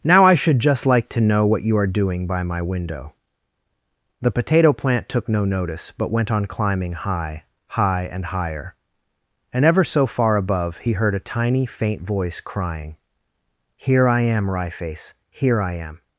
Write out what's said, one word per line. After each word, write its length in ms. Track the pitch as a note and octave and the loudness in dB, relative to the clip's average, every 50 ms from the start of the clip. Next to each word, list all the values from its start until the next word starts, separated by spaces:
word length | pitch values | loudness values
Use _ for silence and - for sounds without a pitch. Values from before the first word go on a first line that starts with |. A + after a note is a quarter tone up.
| - | 4
Now 220 | D3+ F3 F#3+ F#3+ | 6 6 6 8
I 80 | F#3 F#3 | 6 6
should 240 | C#3+ - E3 C#3+ | 4 4 2 2
just 300 | B2 A2 D3 C#3 B2 - | 4 4 2 0 2 2
like 220 | C3+ B2+ B2 - _ | 4 4 4 2 _
to 120 | - A#2+ | 0 2
know 240 | A2+ G#2+ G#2+ G#2+ G#2+ | 2 4 4 4 4
what 160 | G#2 G#2+ F2+ | 2 2 2
you 160 | - A2 A2 | 2 0 2
are 100 | G#2 G2+ | 2 2
doing 380 | G2 F#2+ G#2 G2+ F#2+ F2+ F2+ F2+ | 0 0 0 0 0 0 -2 -2
by 160 | F2 F#2 F2+ | -2 -2 -2
my 180 | F2+ F2 F2 E2+ | -2 -4 -4 -4
window?" 540 | F2 F2 F#2+ F2+ F2 E2+ D#2+ C2+ C2 C#2 _ _ _ _ _ _ _ _ _ _ _ _ _ _ _ _ _ _ _ _ _ _ | -4 -4 -4 -4 -4 -6 -6 -8 -10 -14 _ _ _ _ _ _ _ _ _ _ _ _ _ _ _ _ _ _ _ _ _ _
The 120 | B2 A#2+ | -2 -2
potato 420 | - B2 A#2 - D#3 E3 D#3+ D#3 C3 | -2 -2 -2 2 4 4 6 4 4
plant 340 | - - C3+ B2 A#2 - | 2 0 0 0 -2 -2
took 220 | - - B2 - - | -2 -4 -4 -2 0
no 160 | G#2+ G#2+ G2+ | -2 0 0
notice, 480 | G2 G2 F#2+ F2+ E2 D#2+ D#2+ - - - | 0 0 -2 -2 -4 -6 -8 -10 -10 -6
but 160 | - A2 - | -6 -4 -2
went 200 | A2 A2+ A2+ G#2 | 0 -2 0 0
on 160 | A2+ G#2 G2+ | 0 -2 -2
climbing 460 | G2 - - G#2+ G2+ G2 F#2 F#2 F2 E2+ | -4 -4 -2 -2 0 0 -2 -2 -4 -6
high, 500 | E2 - G2+ F#2 F2 E2 D#2 D#2 D#2 _ _ _ _ _ | -6 -4 -4 -4 -4 -4 -6 -8 -12 _ _ _ _ _
high, 420 | _ - - G#2 G2 F#2 F2+ F2+ - | _ -2 0 0 2 2 0 -4 -6
and 140 | - F#2+ F2 | -6 -8 -8
higher; 480 | - - F#2 F2 E2 D#2 D2 C#2 F#2 _ _ _ _ _ _ _ _ _ _ _ _ _ _ _ _ - | -6 -4 -4 -4 -4 -6 -8 -10 -12 _ _ _ _ _ _ _ _ _ _ _ _ _ _ _ _ -2
and 100 | B2 C#3 | 2 2
ever 200 | D#3+ E3 F#3+ F3 | 4 4 4 2
so 240 | - - D3+ C#3 | 2 2 0 0
far 300 | A#2+ - - A#2 A2 G#2+ | 0 0 0 2 2 2
above 520 | G#2 F#2+ F#2+ G2 F2+ F2 F2 E2 - - A#2 | 2 0 0 -2 -2 -2 -4 -6 -4 -4 -2
he 60 | A2 | -2
heard 200 | F#2 A2+ G#2 G2 | 0 0 0 -2
a 140 | G2 _ - | -2 _ -6
tiny 380 | - A#2+ A#2 A#2+ B2+ C3 C3 | -4 -2 -2 0 0 0 -2
faint 360 | A#2+ - - A2 G#2+ G#2+ - | -4 -4 -4 -2 -2 -2 -4
voice 380 | F2 F#2+ G#2 G2 F2+ F2 - - | -4 -4 -2 -2 -2 -4 -6 -8
crying: 560 | _ - - G#2 F#2 F2 E2 D#2 D2+ D#2 D#2 _ _ _ _ _ _ _ _ _ _ _ _ _ _ _ _ | _ -8 -6 -4 -4 -4 -6 -8 -10 -12 -14 _ _ _ _ _ _ _ _ _ _ _ _ _ _ _ _
"Here 320 | _ - C3 C3 B2+ B2+ B2 | _ -2 0 2 4 4 4
I 140 | A#2+ A#2+ | 2 2
am, 280 | A#2+ A#2 A2+ A2 G2+ F#2+ | 0 0 0 0 -2 -2
Wry 200 | F#2+ F#2 F2+ E2+ | -2 -2 -4 -6
Face, 440 | - - F2 E2 D#2 - - - - _ _ _ | -6 -8 -8 -8 -8 -8 -12 -14 -14 _ _ _
here 320 | _ - C#3 C3 A#2+ A2 | _ -2 0 2 2 2
I 140 | G2 F2+ F2 | 0 -2 -4
am!" 260 | E2+ E2 D#2 D#2 - _ _ _ | -6 -8 -10 -12 -16 _ _ _